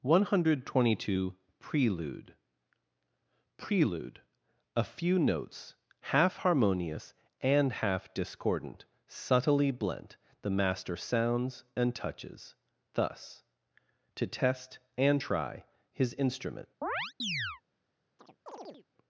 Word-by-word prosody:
One 165 +9 +6
hundred 160 -10 +3
twenty 115 -5 +2
two 95 -1 -1 0.2
PRELUDE 100 - -1 1.2
PRELUDE - - 0 0.6
A - - +3
FEW 180 +2 +1
notes, 160 - -1 0.2
half 165 +7 +3
harmonious 100 - +1 0.3
And 135 -1 +4
half 95 -4 -2
discordant, - - -3 0.2
subtly 140 +2 +3
blent, 110 -7 -5 0.3
The 105 - -2
master 95 -2 0
sounds 120 +5 -1
and 125 0 +2
touches, 120 - -9 0.4
thus - - -3 0.7
To - - -2
test 130 0 -1 0.2
and 140 +1 +5
try 90 - -3 0.3
his 125 -2 0
instrument. 135 -1 -3
125 Hz, 90 wpm, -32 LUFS, 100-140 Hz, 1.2 s, One